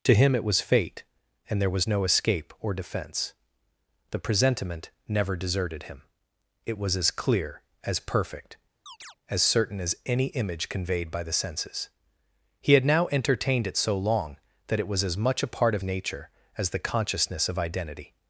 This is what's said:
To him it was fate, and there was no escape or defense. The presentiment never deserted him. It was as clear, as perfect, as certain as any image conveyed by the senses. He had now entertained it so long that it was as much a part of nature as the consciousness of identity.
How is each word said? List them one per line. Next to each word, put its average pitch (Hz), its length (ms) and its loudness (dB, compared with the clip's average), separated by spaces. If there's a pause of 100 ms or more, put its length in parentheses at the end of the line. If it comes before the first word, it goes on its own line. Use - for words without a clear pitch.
To 113 100 8
him 135 180 6
it 117 100 0
was 101 180 2
fate, - 420 0 (460)
and 101 120 0
there 98 80 2
was 92 180 0
no 101 160 0
escape - 560 0
or 104 140 -4
defense. 87 600 -6 (760)
The 101 100 -4
presentiment 101 680 0 (180)
never 101 280 0
deserted 90 480 -4
him. 67 200 -14 (640)
It 113 120 -4
was 98 200 -2
as 90 140 2
clear, 85 500 0 (220)
as 95 160 -2
perfect, - 580 -4 (720)
as 98 120 0
certain 107 380 2
as 87 160 -2 (100)
any 127 220 2
image 95 420 -4
conveyed 87 420 -2
by 85 120 -4
the 82 100 -4
senses. - 560 -6 (720)
He 143 120 6
had 131 120 8
now 160 260 4
entertained 131 560 2
it 92 100 -4
so 101 200 0
long 95 400 0 (300)
that 107 120 0
it 92 80 -2
was 98 160 0
as 90 140 -2
much 123 260 0
a 127 40 -2
part 117 280 2
of 98 80 -4
nature 92 480 -6 (280)
as 95 120 -2
the 98 80 -4
consciousness - 720 -2
of 90 100 -2
identity. 85 580 -6 (140)